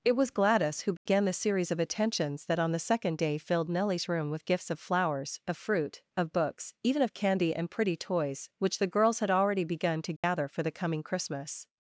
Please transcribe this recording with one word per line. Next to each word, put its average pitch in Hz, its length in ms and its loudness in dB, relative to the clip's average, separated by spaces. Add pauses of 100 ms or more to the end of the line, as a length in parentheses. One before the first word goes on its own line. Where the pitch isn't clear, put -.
It 240 120 4
was 262 160 2
Gladys 196 500 2
who 196 120 0
began 196 320 2
the 185 80 0
series 190 360 0
of 165 100 0
attentions 165 680 -2
that 165 120 0
on 165 140 2
the 165 80 0
second 180 400 -2
day 151 180 0
filled 165 320 -2
Nellie's 180 400 -2
room 160 220 -2
with 156 140 -6
gifts 175 260 -2
of 156 80 -4
flowers, 160 680 -2
of 175 100 -4
fruit, 165 440 -2 (160)
of 170 160 -2
books, - 400 -2 (100)
even 277 200 2
of 226 100 0
candy 190 400 2
and 170 160 -4
pretty 196 260 0
toys, 151 640 -2
which 196 220 0
the 196 80 2
girls 220 320 2
had 202 100 0
already 196 340 2
begun 160 380 -2
to 170 120 -6
gather 170 340 -2
for - 160 -4
the 160 80 0
coming 165 320 -4
Christmas. - 640 -8 (180)